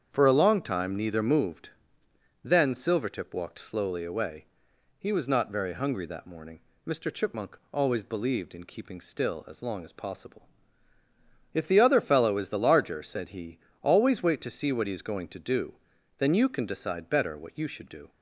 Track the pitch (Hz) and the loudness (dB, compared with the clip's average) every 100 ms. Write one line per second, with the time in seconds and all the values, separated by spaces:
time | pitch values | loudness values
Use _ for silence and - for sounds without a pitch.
0 | _ - 139 131 190 208 - 90 92 98 | _ 4 6 8 6 4 0 -2 -2 -2
1 | 110 110 110 151 98 80 - _ _ _ | 0 0 2 2 2 -6 -20 _ _ _
2 | _ _ _ _ 123 175 139 123 - 175 | _ _ _ _ 0 2 2 0 0 0
3 | 110 - 90 90 85 - - 107 98 87 | 0 -6 -6 -6 -6 -10 -6 -2 -2 -2
4 | 85 95 95 78 _ _ _ _ _ _ | -4 -4 -4 -8 _ _ _ _ _ _
5 | 202 202 127 131 - 104 95 87 143 110 | -4 -2 2 0 0 -2 -4 -2 -4 -2
6 | 82 82 92 85 80 82 _ _ - 160 | -6 -8 -12 -14 -14 -16 _ _ -8 -6
7 | 156 - - 113 98 - _ 143 139 120 | -6 -4 -4 -4 -8 -12 _ 0 2 0
8 | 101 107 120 120 85 87 87 - - 90 | -2 -4 -2 -2 -4 -14 -14 -14 -12 -14
9 | - - 123 80 - - 123 101 80 - | -12 -4 -4 -4 -12 -10 -8 -8 -10 -10
10 | 101 95 - - _ _ _ _ _ _ | -10 -10 -14 -20 _ _ _ _ _ _
11 | _ _ _ _ _ 160 - 190 247 269 | _ _ _ _ _ -6 4 6 8 4
12 | - 139 113 101 95 101 120 156 - 78 | 4 4 4 2 -2 0 6 4 4 -8
13 | - 101 87 95 82 80 _ _ - 185 | -8 -8 -8 -10 -12 -14 _ _ 4 6
14 | 254 240 170 151 123 - 147 120 101 90 | 4 2 0 0 -6 -4 -2 0 -2 -4
15 | - 101 85 90 101 127 78 - _ _ | -4 -6 -6 -10 -2 -2 -2 -10 _ _
16 | _ _ 139 185 262 262 113 98 101 85 | _ _ 2 2 2 0 -4 -4 -6 -6
17 | 82 147 92 76 80 - 156 - 107 76 | -2 -2 -2 -6 -12 -8 -8 -8 -14 -16
18 | 73 _ | -18 _